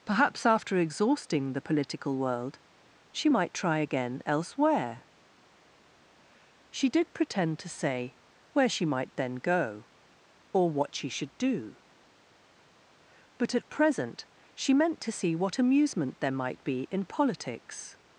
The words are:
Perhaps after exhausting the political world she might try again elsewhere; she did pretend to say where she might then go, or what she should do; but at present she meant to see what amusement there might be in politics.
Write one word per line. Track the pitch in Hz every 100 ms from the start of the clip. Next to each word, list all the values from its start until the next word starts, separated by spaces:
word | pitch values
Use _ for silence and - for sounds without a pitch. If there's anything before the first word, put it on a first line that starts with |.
Perhaps | - 208 277 -
after | 240 220 - 190
exhausting | 165 - 214 285 - 156 135
the | 135
political | - 151 139 151 143 135
world | 131 123 123 - _ _ - _ _
she | - 302
might | 240 175
try | - 185 156
again | 151 139 123 131 -
elsewhere; | 151 170 - 302 269 123 117 - _ _ _ _ _ _ _ _ _ _ _ _ - - _ _
she | - 269
did | 320 339
pretend | - 330 202 165 156
to | 175
say | - 151 127 123 - _ _ _
where | 294 247
she | - 160
might | 131 135 -
then | 127 127
go, | 175 180 127 107 - _ _ _ _ _ _
or | 190 175
what | 147 143
she | - 135
should | - 143 _
do; | 262 208 107 - _ _ _ _ _ _ _ _ _ _ _ _ - - - _
but | 240
at | 247 -
present | - 311 262 117 - - _ -
she | - -
meant | 269 330 -
to | -
see | - 175
what | 165 190 -
amusement | 254 277 294 190 135 -
there | 139
might | 135 127 -
be | - 127 135
in | 185
politics. | 185 - 285 180 - 117 - - - - _